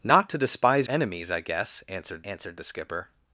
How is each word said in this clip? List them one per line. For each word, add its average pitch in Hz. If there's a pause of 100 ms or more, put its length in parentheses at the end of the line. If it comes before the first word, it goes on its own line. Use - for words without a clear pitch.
"Not 175
to -
despise 135
enemies, 92
I 85
guess," 87
answered 85
answered 87
the 82
skipper. 87 (240)